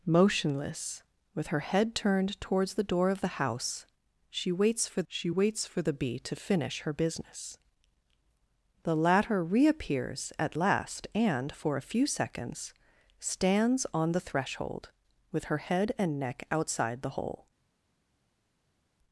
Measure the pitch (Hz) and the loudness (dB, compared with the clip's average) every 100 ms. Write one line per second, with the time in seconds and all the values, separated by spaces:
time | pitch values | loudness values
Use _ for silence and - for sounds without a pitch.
0 | - 165 196 - 156 139 156 160 - - | 6 6 8 6 0 -2 -4 -8 -10 -10
1 | _ _ _ - 156 147 - 190 226 - | _ _ _ -6 -2 -2 2 2 2 0
2 | 208 190 190 - - 190 190 - 196 180 | 2 2 0 -4 0 2 2 -2 0 2
3 | 185 190 180 - 135 117 - - - _ | 2 2 -2 0 0 0 -4 -8 -14 _
4 | _ _ _ - 185 175 208 233 - - | _ _ _ -6 -2 4 4 4 -2 -2
5 | 170 - 175 170 208 214 - - 165 139 | -4 -4 -2 2 2 0 -6 -2 -2 0
6 | 131 127 - 147 - 190 131 - - 147 | -4 -4 -8 -10 0 0 0 -4 -6 -2
7 | 165 - - - - - _ _ _ _ | -2 -2 -12 -14 -16 -16 _ _ _ _
8 | _ _ _ _ _ _ _ _ - 160 | _ _ _ _ _ _ _ _ -2 2
9 | 165 185 214 202 165 214 302 311 - 139 | 6 4 4 -2 2 4 4 4 -2 -2
10 | 120 127 - - 156 151 190 123 - - | -2 -8 -10 -2 -2 2 2 2 0 -10
11 | - 196 233 131 139 - 160 135 - 226 | -6 0 2 0 -4 -4 -2 -2 -2 0
12 | 285 - 117 - 117 - - _ _ _ | 0 0 -4 -4 -8 -10 -14 _ _ _
13 | _ _ - - 185 202 226 254 - 160 | _ _ -8 0 2 4 4 2 0 0
14 | 160 175 - 139 135 - - - - _ | 0 0 0 -4 -4 -8 -8 -8 -12 _
15 | _ _ _ 156 - 151 - 180 214 - | _ _ _ -6 -2 -4 0 0 0 0
16 | 180 143 127 - - 160 160 - 117 123 | -2 -2 -4 -6 -4 -2 -2 -2 -2 -4
17 | 139 - - - _ _ _ _ _ _ | -6 -6 -6 -8 _ _ _ _ _ _
18 | _ _ _ _ _ _ _ _ _ _ | _ _ _ _ _ _ _ _ _ _
19 | _ | _